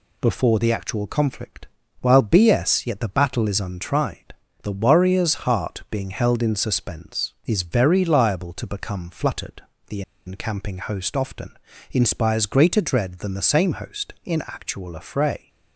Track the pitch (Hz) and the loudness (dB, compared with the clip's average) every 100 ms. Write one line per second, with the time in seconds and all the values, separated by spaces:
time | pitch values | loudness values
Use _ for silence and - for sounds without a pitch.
0 | _ _ 120 - 123 110 113 113 - 107 | _ _ 0 2 2 4 2 0 -4 -6
1 | 104 - 147 - - - - _ _ - | -4 0 0 -2 -16 -16 -20 _ _ -4
2 | 123 131 107 185 226 117 87 - 120 104 | 6 6 8 6 6 4 0 -4 -4 -6
3 | 113 - 139 - 107 101 92 90 - 143 | -4 0 2 2 0 -2 -4 -6 -2 -2
4 | 127 - _ - _ _ 107 98 113 165 | -2 -6 _ -20 _ _ -6 0 4 6
5 | 185 185 170 - - 110 85 - - 104 | 4 2 0 0 0 0 0 -8 -8 -6
6 | 98 - 123 120 113 107 110 - - 82 | -6 0 2 2 0 0 -2 -4 -6 -10
7 | - - - _ - 104 87 120 135 190 | -10 -8 -8 _ -4 -4 0 2 4 4
8 | 170 147 113 92 87 - 98 - - 101 | 4 4 2 0 -8 -8 -8 -6 -6 -6
9 | 85 - 139 - - - _ _ _ 101 | -8 -2 -2 -2 -12 -16 _ _ _ -8
10 | 92 _ - 92 - 101 104 92 - 101 | -8 _ -14 -8 -6 -4 -6 -8 -6 -6
11 | - 139 131 - - - _ - - 127 | -4 -4 -6 -8 -14 -16 _ -20 -4 0
12 | 120 - 110 110 - 135 170 214 170 123 | 0 2 0 2 0 4 4 4 0 -2
13 | 92 90 101 95 - 151 190 - 101 - | -2 -6 -8 -4 0 2 2 -2 -8 -10
14 | - - - 160 - - - 101 90 80 | -10 -10 -6 -6 -6 -10 -10 -10 -10 -10
15 | - 135 147 98 _ _ _ | -6 -2 0 -2 _ _ _